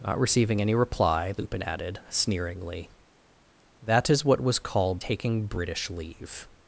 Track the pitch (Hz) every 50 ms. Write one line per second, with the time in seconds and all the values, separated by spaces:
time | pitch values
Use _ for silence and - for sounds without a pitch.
0 | - 98 - 135 131 - - 127 117 107 110 104 104 107 113 117 123 - - -
1 | 101 85 80 82 87 95 98 - 110 - - 95 - - 82 76 82 90 98 -
2 | - - - - - - 98 87 87 85 87 90 90 85 87 85 - - - -
3 | _ _ _ _ _ _ _ _ _ _ _ _ _ _ _ _ - 107 113 123
4 | - - 151 143 - 139 127 - 123 127 120 - - - - 104 92 92 92 92
5 | - - 110 - - 120 113 110 107 104 - 92 87 82 82 - - - 90 87
6 | 80 82 82 - - - - - - - - _ _